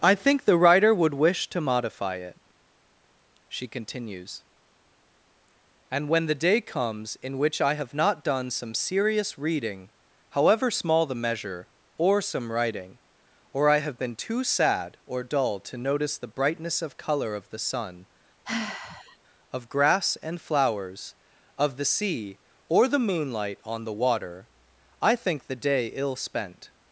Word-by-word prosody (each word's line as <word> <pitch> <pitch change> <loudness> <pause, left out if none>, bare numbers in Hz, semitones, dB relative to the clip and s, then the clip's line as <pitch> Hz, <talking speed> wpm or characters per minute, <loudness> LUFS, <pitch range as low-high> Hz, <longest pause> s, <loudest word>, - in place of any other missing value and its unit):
I 195 - +8
think 275 +7 +2
the 175 - +7
writer 180 +6 +8
would 160 -6 +3
wish 160 +6 +3
to 180 - -3
modify 125 -8 -1
it. 90 -1 -12 1.1
She 125 - -7
continues: 110 -5 -9 1.5
"And 140 +3 -2
when 165 0 +3
the 155 -3 -1
day 185 +7 +5
comes 110 - -5
in 135 +1 -8
which 150 +3 +1
I 140 +2 +3
have 145 -4 -7
not 155 +2 +1
done 130 -5 -1
some 120 -2 -4
serious 205 - +1
reading, 115 - -4 0.4
however 220 - +4
small 165 -4 +2
the 130 -5 -6
measure, 105 -6 -4 0.3
or 195 +5 +4
some 120 - -4
writing... 115 -5 -3 0.6
or 145 +2 +4
I 150 - +7
have 150 -4 -5
been 125 -2 -4
too 230 - -3
sad - - +1
or 125 -1 -5
dull 125 -6 -1
to 105 +6 -11
notice 145 +4 -1
the 120 -3 -12
brightness 160 +6 0
of 155 -5 -7
colour 145 -8 -2
of 105 - -10
the - - -11
sun, 90 0 -4 1.4
of 125 -2 -8
grass 145 +7 +4
and 165 +2 -7
flowers, 110 - -1 0.4
of 140 -2 0
the 145 - -1
sea, 110 - -1 0.3
or 180 +9 +6
the 285 +2 +1
moonlight 135 - -2
on 115 0 -6
the 110 -1 -7
water, 110 -7 -1 0.5
I 230 - +5
think 180 - -3
the 130 -2 -7
day 140 -4 +2
ill 135 +2 -4
spent. 90 -7 -6
140 Hz, 150 wpm, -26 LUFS, 115-165 Hz, 1.5 s, I